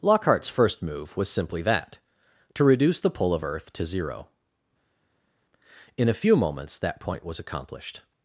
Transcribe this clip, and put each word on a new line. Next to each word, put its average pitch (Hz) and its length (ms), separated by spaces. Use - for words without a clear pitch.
Lockhart's 175 460
first - 320
move 76 340
was 95 140
simply 85 320
that 101 380
to - 80
reduce 139 360
the - 120
pull 90 240
of 78 100
Earth 73 300
to 85 120
zero. 78 420
In 120 120
a 113 60
few 214 220
moments 76 420
that - 220
point - 240
was 82 160
accomplished. - 640